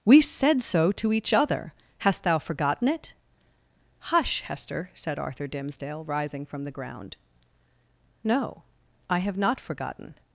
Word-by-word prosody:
We 275 +8 +12
said 285 -2 +5
so 175 -4 +4
to 220 +1 0
each 220 0 +1
other! 290 - +2 0.3
Hast 195 -2 +3
thou 165 -3 +4
forgotten 150 - -1
it?' 315 +2 -2 0.9
'Hush, 340 0 +2
Hester!' 180 +2 -6
said 150 -3 -5
Arthur 140 +2 -6
Dimmesdale, 145 +2 -7
rising 145 -1 -4
from 145 -1 -8
the 145 - -7
ground. - - -11 1.1
'No; 230 +5 -1 0.4
I 180 -1 +2
have 195 +1 -3
not 200 +6 +2
forgotten!' - - -9
175 Hz, 140 wpm, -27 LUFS, 145-220 Hz, 1.1 s, We